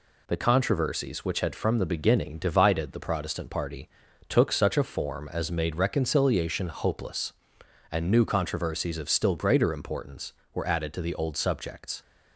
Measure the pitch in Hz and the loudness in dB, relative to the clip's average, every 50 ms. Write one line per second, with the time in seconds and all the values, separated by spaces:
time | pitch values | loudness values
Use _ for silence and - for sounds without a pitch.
0 | _ _ _ _ _ - 87 - - 123 123 135 123 - 98 82 80 71 - - | _ _ _ _ _ -4 -2 0 2 4 4 4 4 2 2 0 0 -2 -2 -6
1 | - 67 78 - - 95 90 - - 82 - - - 110 120 117 95 80 87 78 | -8 -8 -10 -6 -4 -4 -2 0 -2 -2 -4 0 0 0 2 2 0 0 -2 2
2 | 76 107 120 104 76 - 78 80 - 87 80 95 92 104 95 80 78 71 - - | 4 4 4 4 2 -4 -6 -4 -4 2 4 4 4 4 4 2 -2 -4 -8 -8
3 | - - 82 76 73 76 - - 76 - - 87 73 69 69 65 - _ _ _ | -4 -2 -2 -2 -2 -6 -6 -8 -8 -6 -4 -4 -4 -4 -6 -10 -12 _ _ _
4 | _ _ _ _ - _ - 117 107 - - - 104 101 - 143 135 - - - | _ _ _ _ -14 _ 4 4 4 4 4 2 2 4 4 2 0 0 -2 -4
5 | 73 71 69 71 76 73 - 85 80 76 87 82 82 82 78 82 92 101 - 143 | -2 -2 -4 -6 -8 -4 -4 -4 -2 0 0 0 0 0 2 0 0 2 2 0
6 | 127 - - 139 135 135 117 90 82 82 - - 92 85 80 - - 95 82 - | 0 4 4 4 4 4 4 2 2 0 -2 -2 -4 -4 -4 0 -2 -2 0 -2
7 | - - - - - - _ _ _ _ _ _ - _ _ _ _ - 80 82 | -8 -8 -6 -8 -8 -8 _ _ _ _ _ _ -20 _ _ _ _ -6 -4 -2
8 | 82 90 107 120 113 - - 98 90 - - 82 85 82 82 - - 87 80 80 | 0 4 4 4 4 4 2 0 0 0 -2 -2 -2 -2 -4 -2 -4 -4 -4 -4
9 | 76 - - - - 101 87 78 - 98 120 143 120 85 78 76 - - 78 69 | -2 -2 -2 2 2 2 0 2 2 2 4 4 2 0 0 -4 -6 -6 -6 -6
10 | - - 67 - - - _ _ _ _ _ 95 - 90 85 82 90 85 - 95 | -6 -10 -12 -12 -14 -16 _ _ _ _ _ -4 0 0 0 0 -2 -4 -4 -4
11 | 80 85 80 - 80 80 78 - - 92 82 76 - - - - - - - - | -4 -4 -2 -2 -4 -4 -4 -2 -2 -2 -2 -2 -6 -12 -12 -14 -12 -12 -12 -12
12 | _ _ _ _ _ _ _ | _ _ _ _ _ _ _